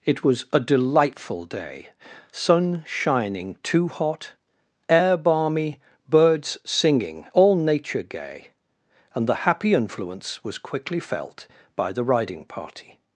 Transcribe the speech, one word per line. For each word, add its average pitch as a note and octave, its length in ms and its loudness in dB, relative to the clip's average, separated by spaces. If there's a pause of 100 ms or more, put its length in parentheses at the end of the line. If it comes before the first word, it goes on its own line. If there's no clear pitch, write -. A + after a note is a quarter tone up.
It D3 200 -2
was C3 280 2
a D3+ 80 4
delightful C3 840 0
day, D2+ 440 -12 (420)
sun F3 560 2
shining, G2+ 720 -2
too F3 260 0
hot, - 460 -6 (560)
air F3+ 260 4
balmy, D#3 640 0 (300)
birds D#3 560 4
singing, G2 680 0
all G3 220 6
nature D3+ 460 -2
gay; C#2+ 460 -12 (680)
and A2+ 140 -2
the - 180 -2
happy G3+ 280 2
influence G2+ 680 -4
was G#2 140 -8
quickly - 420 -6
felt - 460 -8 (300)
by F#2+ 160 -2
the A#2 120 -4
riding A2 420 -2
party. - 560 -14 (140)